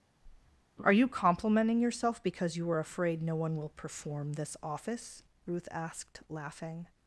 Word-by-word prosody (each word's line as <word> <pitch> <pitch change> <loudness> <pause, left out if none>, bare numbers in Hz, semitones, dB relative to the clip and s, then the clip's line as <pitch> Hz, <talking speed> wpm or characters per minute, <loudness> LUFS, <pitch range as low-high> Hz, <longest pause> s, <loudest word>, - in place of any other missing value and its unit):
"Are 200 - +9
you 245 +6 +8
complimenting 220 +4 +4
yourself 235 -1 +1
because 175 -2 -1
you 170 0 -2
are 160 -1 +2
afraid 165 +1 -1
no 165 0 -1
one 160 0 -1
will 150 0 -6
perform 150 -2 -7
this 150 0 -5
office?" 190 +11 -7 0.2
Ruth 175 -1 -5
asked, 165 0 -8
laughing. 160 +3 -9
170 Hz, 145 wpm, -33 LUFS, 160-215 Hz, 0.2 s, Are